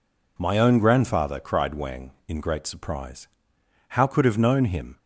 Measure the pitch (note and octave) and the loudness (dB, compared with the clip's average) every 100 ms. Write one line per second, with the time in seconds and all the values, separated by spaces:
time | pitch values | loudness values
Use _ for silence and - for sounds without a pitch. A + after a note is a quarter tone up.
0 | _ _ _ - F2 G#2 A#2+ B2 G#2+ B2+ | _ _ _ -6 -2 2 4 6 4 4
1 | B2 F#2+ D2 C#2 - F2 D2 D2 C#2 B1+ | 2 0 -2 -6 -2 -2 -2 -4 -8 -10
2 | C2 _ - D#2+ E2 D#2 - D#2+ - D2+ | -16 _ -10 -6 -4 -6 -6 -12 -8 -8
3 | C2 B1 - _ _ _ _ _ _ - | -10 -16 -20 _ _ _ _ _ _ 0
4 | C3+ - B2+ G#2+ A#2 C3+ A#2+ F2 B1 - | 2 4 2 4 2 2 0 -2 -8 -16